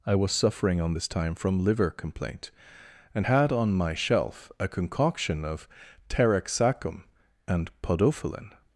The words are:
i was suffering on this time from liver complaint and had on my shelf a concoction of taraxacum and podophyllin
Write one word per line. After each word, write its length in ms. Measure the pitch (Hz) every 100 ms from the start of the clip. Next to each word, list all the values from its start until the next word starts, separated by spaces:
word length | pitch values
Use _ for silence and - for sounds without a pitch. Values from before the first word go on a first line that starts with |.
i 100 | -
was 160 | 101 98
suffering 500 | - 110 - 101 87
on 120 | 82
this 160 | 80 -
time 280 | 90 82
from 280 | 82 98 95
liver 280 | 95 110 87
complaint 600 | - 78 - - - - _ - - - - _
and 140 | 107
had 280 | 98 135 147
on 200 | 123 110
my 220 | 95 85
shelf 560 | - - 113 57 - - -
a 100 | 95
concoction 760 | - 87 - 151 - - 78
of 240 | 78 78 - - - - _
taraxacum 960 | - 117 98 - - 120 131 - 98 - _ _ _ -
and 220 | 87 82 _
podophyllin 680 | - 87 113 151 - - 101 - _